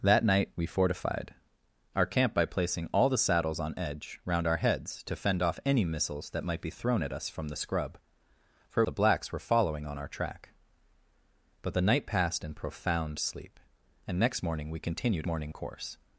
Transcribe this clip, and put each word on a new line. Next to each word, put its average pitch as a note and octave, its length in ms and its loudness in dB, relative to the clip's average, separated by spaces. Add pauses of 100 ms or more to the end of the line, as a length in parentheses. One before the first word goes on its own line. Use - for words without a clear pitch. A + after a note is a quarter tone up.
That G#2 220 6
night G2 300 4
we E2+ 100 2
fortified. - 680 0 (600)
our F#2 120 4
camp B2+ 260 2
by E2+ 120 4
placing E2+ 460 -2
all A2+ 160 4
the C3 120 2
saddles D#2+ 400 2
on D#2 180 -4
edge D2+ 480 -6
round E2+ 220 0
our E2 100 2
heads E2+ 460 -2
to - 140 -6
fend F#2 260 0
off E2+ 240 0
any C3+ 180 4
missiles D#2 460 -4
that D#2 140 -4
might E2+ 180 -2
be D#2+ 80 -4
thrown A#2 320 -2
at C#2 100 -4
us C#2 160 -8
from D#2 220 -6
the - 60 -6
scrub, D#2 420 -4 (720)
for A2+ 120 0
it A2 40 6
the E2+ 80 0
blacks G2+ 400 2
were D#2+ 80 -4
following D#2+ 460 0
on C#2+ 120 -6
our D2 100 -8
track. - 460 -8 (1080)
But F2+ 140 -4
the F2+ 60 4
night A2+ 260 2
passed F2+ 360 0
in D#2 120 -8
profound D#2+ 640 -2
sleep, - 400 -8 (480)
and F2+ 100 -2
next A#2+ 240 0
morning D#2 300 -2
we D#2+ 80 -6
continued F2 480 -2
morning D#2 300 -4
course. - 460 -4 (220)